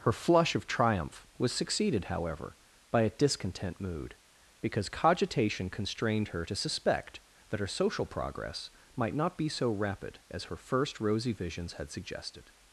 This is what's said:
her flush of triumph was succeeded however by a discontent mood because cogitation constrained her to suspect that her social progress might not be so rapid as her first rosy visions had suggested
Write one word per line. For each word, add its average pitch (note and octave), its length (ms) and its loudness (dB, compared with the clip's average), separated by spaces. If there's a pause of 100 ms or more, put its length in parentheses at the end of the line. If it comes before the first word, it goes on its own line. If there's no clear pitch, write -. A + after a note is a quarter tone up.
her B2 100 4
flush E3 440 6
of A2+ 100 0
triumph G2+ 600 2 (100)
was B2+ 140 2
succeeded D3+ 540 0
however E2+ 520 -4 (320)
by A#2+ 120 6
a G#2+ 100 4
discontent F#2+ 680 0
mood E2+ 360 -6 (440)
because G#2+ 300 -2
cogitation C#3+ 800 2
constrained G#2+ 600 -2
her E2+ 140 -4
to G2+ 120 -4
suspect - 640 -2 (300)
that G#2+ 100 -2
her G2+ 80 0
social F#3 400 0
progress - 640 -6 (240)
might A2+ 180 0
not D#3 240 0
be D#3 120 -2
so B2+ 220 0
rapid G2+ 500 -4 (100)
as - 140 -8
her - 120 -8
first - 440 -2
rosy A2+ 320 2
visions F2 400 -6
had - 180 -8
suggested - 600 -12 (200)